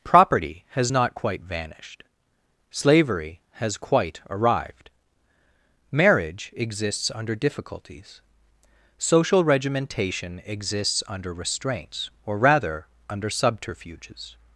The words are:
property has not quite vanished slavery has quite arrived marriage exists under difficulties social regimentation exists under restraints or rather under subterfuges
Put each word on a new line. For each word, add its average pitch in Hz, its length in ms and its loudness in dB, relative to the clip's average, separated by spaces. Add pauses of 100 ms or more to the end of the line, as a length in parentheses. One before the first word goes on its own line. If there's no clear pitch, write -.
property 95 680 4
has 123 200 -2
not 127 260 0
quite 95 280 -4
vanished 80 640 -12 (640)
slavery 117 720 2 (140)
has 107 220 -4
quite - 520 -2
arrived 101 600 0 (1000)
marriage 135 640 2
exists 107 580 -4
under 110 220 -4
difficulties - 880 -8 (760)
social 170 460 4
regimentation 135 1000 -2
exists 104 640 -4
under 92 240 -8
restraints 98 760 -6 (160)
or 104 140 -4
rather 104 480 4 (220)
under 104 200 -6
subterfuges - 1080 -4 (180)